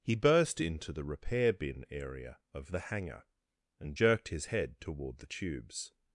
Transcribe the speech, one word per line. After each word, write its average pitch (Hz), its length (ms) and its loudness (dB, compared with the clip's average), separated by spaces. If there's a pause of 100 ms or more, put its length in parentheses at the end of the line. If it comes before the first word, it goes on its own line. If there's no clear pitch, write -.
He 113 120 2
burst 151 440 6
into 82 320 -2
the 73 120 -4
repair 113 500 2
bin 67 380 -4
area 65 480 -8 (140)
of 69 180 -8
the 87 80 -2
hangar 95 460 -6 (540)
and 73 180 -8
jerked 113 340 4
his 78 180 -4
head - 360 -2
toward 69 380 -6
the - 80 -14
tubes. - 680 -8 (200)